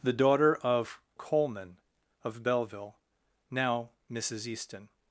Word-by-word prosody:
The 125 -2 +2
daughter 140 +4 +6
of 120 -2 0 0.2
Coleman, 105 - -2 0.4
of 120 0 -8
Belleville; 110 -4 -2 0.5
now 120 -2 0 0.2
Missus 115 -1 -4
Easton. 105 -3 -9
120 Hz, 105 wpm, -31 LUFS, 110-125 Hz, 0.5 s, daughter